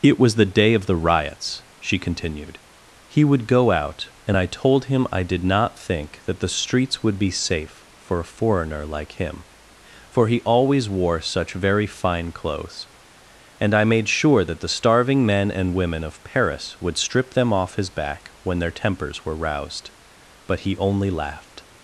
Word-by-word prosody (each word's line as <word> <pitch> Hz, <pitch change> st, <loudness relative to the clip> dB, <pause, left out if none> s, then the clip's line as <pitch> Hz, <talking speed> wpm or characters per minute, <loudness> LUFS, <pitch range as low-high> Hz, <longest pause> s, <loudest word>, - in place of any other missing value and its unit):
"It 145 Hz, -, +8 dB
was 125 Hz, -3 st, +6 dB
the 105 Hz, -2 st, +5 dB
day 105 Hz, +4 st, +5 dB
of 105 Hz, -4 st, +1 dB
the 95 Hz, -, +2 dB
riots," 85 Hz, -2 st, 0 dB, 0.2 s
she -, -, -1 dB
continued; 85 Hz, -3 st, -7 dB, 0.5 s
"he 150 Hz, -, +4 dB
would 140 Hz, -5 st, +4 dB
go 125 Hz, +1 st, +5 dB
out, -, -, -1 dB, 0.2 s
and 100 Hz, -, +1 dB
I 95 Hz, -2 st, +3 dB
told 135 Hz, +7 st, +2 dB
him 130 Hz, -2 st, +1 dB
I 90 Hz, 0 st, -1 dB
did 90 Hz, 0 st, -3 dB
not 95 Hz, +3 st, +2 dB
think 75 Hz, 0 st, -6 dB
that -, -, -5 dB
the -, -, -2 dB
streets 130 Hz, 0 st, 0 dB
would 105 Hz, -3 st, +1 dB
be 100 Hz, -1 st, +1 dB
safe 85 Hz, -4 st, -3 dB
for 90 Hz, -, -4 dB
a 85 Hz, 0 st, -7 dB
foreigner 80 Hz, -9 st, -2 dB
like 75 Hz, -1 st, -9 dB
him: -, -, -6 dB, 0.6 s
for 120 Hz, -3 st, +3 dB
he 120 Hz, 0 st, +2 dB
always 130 Hz, +1 st, +3 dB
wore 90 Hz, -4 st, 0 dB
such -, -, -3 dB
very 100 Hz, +3 st, +1 dB
fine 85 Hz, -4 st, -3 dB
clothes, -, -, -8 dB, 0.7 s
and 105 Hz, 0 st, +2 dB
I 105 Hz, 0 st, +6 dB
made 110 Hz, -1 st, +3 dB
sure 140 Hz, -, +5 dB
that 85 Hz, -2 st, -7 dB
the -, -, -2 dB
starving 125 Hz, +3 st, +4 dB
men 100 Hz, 0 st, +2 dB
and 95 Hz, -1 st, -2 dB
women 85 Hz, -4 st, -2 dB
of 80 Hz, -2 st, -11 dB
Paris -, -, -2 dB
would -, -, -4 dB
strip 130 Hz, +1 st, 0 dB
them 125 Hz, -3 st, +3 dB
off 95 Hz, -2 st, -1 dB
his 95 Hz, -3 st, -3 dB
back -, -, -7 dB
when 90 Hz, -2 st, -3 dB
their 85 Hz, -1 st, -2 dB
tempers -, -, -4 dB
were 80 Hz, 0 st, -5 dB
roused. 75 Hz, -3 st, -6 dB, 0.6 s
But -, -, -2 dB
he 95 Hz, 0 st, -3 dB
only 100 Hz, 0 st, 0 dB
laughed. 80 Hz, -5 st, -8 dB
100 Hz, 185 wpm, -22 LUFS, 85-115 Hz, 0.7 s, It